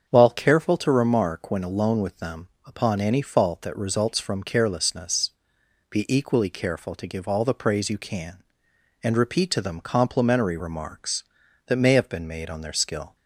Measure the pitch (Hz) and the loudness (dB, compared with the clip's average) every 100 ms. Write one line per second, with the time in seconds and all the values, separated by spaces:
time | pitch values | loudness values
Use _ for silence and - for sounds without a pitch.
0 | _ 127 120 - - 160 - 175 - 131 | _ 8 8 6 2 2 2 0 2 2
1 | 117 117 90 82 - 98 90 98 107 113 | 4 2 0 -4 -6 -4 -2 0 0 0
2 | 92 _ 85 82 90 _ - - 120 101 | -2 _ -10 -10 -16 _ -20 -2 0 2
3 | 104 131 135 - 92 85 98 87 98 107 | 0 -2 2 2 2 -2 -10 -6 -4 -2
4 | 110 - - 98 - 120 113 87 - 87 | -2 -2 -6 -8 -2 0 0 0 -4 -6
5 | 85 - - _ _ _ _ _ _ 104 | -6 -4 -4 _ _ _ _ _ _ -4
6 | 104 131 - 123 98 - 95 82 - 90 | 0 -2 0 -2 -2 -4 -6 -6 -10 -12
7 | 90 98 92 101 117 - 113 104 101 104 | -10 -8 -2 0 0 0 0 0 -2 -6
8 | - 98 82 92 _ _ _ _ _ _ | -8 -10 -10 -16 _ _ _ _ _ _
9 | 117 117 120 - 180 - 92 82 - 123 | -2 0 0 0 0 -2 -4 -8 -2 2
10 | 127 - 120 123 101 82 82 82 76 - | 2 2 2 2 0 -2 -6 -6 -8 -10
11 | - - _ _ _ _ _ 127 127 131 | -8 -8 _ _ _ _ _ 2 6 4
12 | - 87 82 80 80 80 78 - - 78 | 2 -10 -8 -8 -8 -10 -8 -6 -4 -6
13 | 73 _ | -10 _